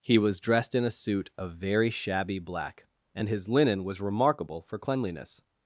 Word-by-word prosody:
He 120 - +6
was 105 -4 +3
dressed 115 +2 +2
in 125 -2 +3
a 120 - +2
suit 105 -3 -2
of 95 -2 -8
very 100 +6 +2
shabby 95 -2 -2
black; 85 - -8 0.3
and 110 -1 -3
his 105 -3 -3
linen 120 -6 +4
was 95 +1 -6
remarkable 105 - +1
for 110 +6 -10
cleanliness. 120 - -4
105 Hz, 180 wpm, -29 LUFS, 95-115 Hz, 0.3 s, He